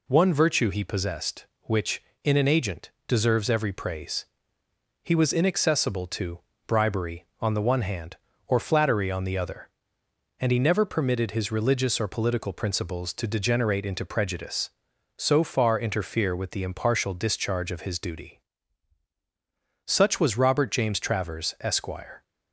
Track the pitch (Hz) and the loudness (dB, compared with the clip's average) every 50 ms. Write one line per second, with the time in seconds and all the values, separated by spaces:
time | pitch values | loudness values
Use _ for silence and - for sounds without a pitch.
0 | _ - 123 151 185 190 160 135 160 165 - - 123 104 87 101 98 - - 95 | _ 4 4 6 6 6 6 4 4 4 4 2 2 2 0 -2 -4 -2 -2 -2
1 | 92 98 85 76 - - - - - _ _ _ _ - 110 110 104 - - - | -2 -2 -4 -4 -8 -8 -10 -10 -20 _ _ _ _ 0 0 0 0 -2 -6 -6
2 | _ _ _ _ _ 151 143 143 139 139 151 165 127 104 87 78 - - _ _ | _ _ _ _ _ 2 2 4 4 4 2 2 0 -2 -6 -8 -12 -20 _ _
3 | _ - 127 110 104 120 113 113 104 120 117 110 110 104 92 - - 92 85 78 | _ 0 0 2 4 4 2 2 2 2 0 2 0 -2 -4 -4 -6 -6 -6 -6
4 | 76 - - - - _ _ _ _ _ _ _ _ _ _ _ _ _ _ _ | -8 -8 -8 -10 -10 _ _ _ _ _ _ _ _ _ _ _ _ _ _ _
5 | _ - 170 160 160 147 - 165 175 190 185 - - 165 151 - - 131 98 95 | _ 0 4 4 4 4 4 2 2 2 0 2 2 2 2 2 0 -2 -2 -4
6 | 90 90 - - 98 87 87 - _ _ _ _ _ - 113 110 107 110 98 98 | -4 -6 -4 -4 -4 -4 -4 -10 _ _ _ _ _ 0 2 4 4 2 2 0
7 | 87 85 85 82 _ _ _ _ - 110 107 104 104 117 131 131 104 90 98 87 | -2 -4 -6 -10 _ _ _ _ -2 0 0 2 2 2 2 2 0 -2 -4 -4
8 | 80 82 - _ _ _ _ _ _ - 127 117 - - 160 151 151 139 120 104 | -8 -12 -16 _ _ _ _ _ _ 0 0 0 2 2 2 4 4 4 2 2
9 | 98 95 92 95 92 92 92 92 90 90 - - - _ _ _ _ _ _ _ | 0 0 -2 -2 -2 -2 -2 -2 -2 -4 -6 -12 -16 _ _ _ _ _ _ _
10 | _ _ _ _ _ _ _ _ 131 123 123 123 127 151 175 202 214 208 - 160 | _ _ _ _ _ _ _ _ 0 0 2 2 2 2 2 2 0 0 0 0
11 | 143 127 127 120 117 104 104 120 107 - 113 110 110 127 139 123 131 123 - - | 0 2 2 0 0 0 0 -2 -2 0 -2 0 2 2 2 2 2 -2 0 -2
12 | 110 101 - - 110 120 117 113 - 101 90 - - 104 95 - 92 87 92 87 | -2 -2 -2 0 0 0 0 0 -2 -6 -4 -2 -2 -2 -2 -2 -4 -4 -4 -6
13 | 90 87 - - - 104 110 107 95 120 120 123 120 107 101 98 98 101 92 - | -6 -6 -6 -4 -4 -2 -2 -2 0 0 0 2 2 2 0 0 -2 -4 -4 -4
14 | 95 - - 113 104 90 90 80 - - - - - - _ _ _ _ _ _ | -6 -2 0 -2 0 0 -4 -8 -8 -8 -6 -6 -8 -8 _ _ _ _ _ _
15 | _ _ _ - - - 147 156 165 - - 143 123 113 113 107 117 107 - 107 | _ _ _ -8 0 2 4 4 4 2 2 2 4 4 2 2 0 -2 -2 -2
16 | 95 - - 117 104 95 90 87 92 - - 98 92 92 90 - - 120 117 - | -4 -2 0 0 0 2 0 -2 -4 -4 -4 -4 -4 -4 -4 0 0 2 2 2
17 | - 101 90 87 - 110 - - - - 95 90 90 87 90 82 - 98 90 - | -2 -4 -4 -2 -2 -2 -2 -2 -2 -4 -2 -4 -2 -4 -6 -6 -6 -6 -6 -4
18 | - 92 82 80 76 78 - _ _ _ _ _ _ _ _ _ _ _ _ _ | -6 -8 -8 -8 -12 -16 -20 _ _ _ _ _ _ _ _ _ _ _ _ _
19 | _ _ _ _ _ _ _ _ _ _ _ _ _ _ _ _ _ - - - | _ _ _ _ _ _ _ _ _ _ _ _ _ _ _ _ _ -6 2 2
20 | 190 208 - - 170 131 101 117 131 131 131 135 135 - - 127 113 110 101 - | 4 2 4 0 0 0 2 4 2 4 4 2 0 0 0 -2 0 0 -2 -4
21 | - - 117 95 90 85 80 80 82 - - _ - 113 - - - - 78 78 | -2 -2 -2 -2 -2 -4 -6 -6 -6 -8 -8 _ -4 -2 -2 -2 -4 -6 -10 -10
22 | - - - - _ _ _ _ _ _ | -12 -16 -18 -20 _ _ _ _ _ _